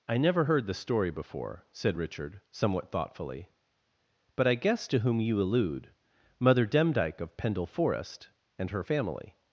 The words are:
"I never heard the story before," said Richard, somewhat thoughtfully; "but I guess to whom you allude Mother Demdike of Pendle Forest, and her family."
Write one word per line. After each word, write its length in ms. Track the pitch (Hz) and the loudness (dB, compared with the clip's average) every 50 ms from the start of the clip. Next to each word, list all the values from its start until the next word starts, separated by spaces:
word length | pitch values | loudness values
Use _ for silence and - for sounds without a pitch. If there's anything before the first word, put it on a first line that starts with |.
| _ | _
"I 100 | - 117 | 0 0
never 280 | 123 143 175 180 175 156 | 2 4 4 4 2 2
heard 240 | 139 160 143 113 | 4 2 2 2
the 60 | 98 92 | -2 -6
story 380 | - - - 123 110 98 87 | -6 -2 0 2 2 2 0
before," 540 | 76 80 76 - - 71 60 52 53 - _ _ | -2 -6 -10 -8 -8 -8 -8 -8 -10 -12 _ _
said 260 | _ - - 110 85 | _ -2 -2 -2 0
Richard, 460 | 85 82 76 - - 76 73 98 98 _ _ | 0 -4 -6 -6 -10 -10 -10 -10 -16 _ _
somewhat 400 | - - 127 104 92 90 - - | -4 0 0 2 2 0 -4 -4
thoughtfully; 580 | - 87 73 - - - 85 67 65 69 92 _ _ _ _ _ _ _ _ _ _ _ _ _ _ _ _ _ _ | -6 -6 -6 -6 -8 -10 -8 -8 -8 -10 -12 _ _ _ _ _ _ _ _ _ _ _ _ _ _ _ _ _ _
"but 120 | - 127 | 0 2
I 80 | 127 123 | 2 2
guess 320 | 120 - 202 233 226 - - | 2 2 0 0 0 -2 0
to 100 | - 127 | 0 2
whom 220 | 107 127 117 113 | 2 2 2 2
you 200 | 110 113 110 101 | 2 2 2 2
allude 500 | 98 92 110 123 107 82 71 65 - - _ _ _ _ _ _ _ _ _ _ | 2 2 2 2 2 0 -2 -6 -10 -14 _ _ _ _ _ _ _ _ _ _
Mother 260 | 123 127 127 123 117 | 4 6 6 6 4
Demdike 560 | 104 143 147 160 165 143 117 85 80 - - | 4 4 2 2 4 2 2 0 0 -2 -6
of 160 | 85 80 _ | -10 -10 _
Pendle 300 | - - 117 101 92 87 | -4 -4 -2 -2 -2 -4
Forest, 640 | - - - 165 127 78 57 87 - - - - _ _ _ _ _ _ - | -4 -2 -2 0 0 0 -2 -6 -10 -14 -20 -20 _ _ _ _ _ _ -8
and 120 | 95 90 | -6 -4
her 120 | 101 101 | -4 -6
family." 560 | 87 - 151 147 117 90 69 50 50 - _ _ _ _ | -4 -2 -2 -2 -2 -4 -6 -8 -12 -16 _ _ _ _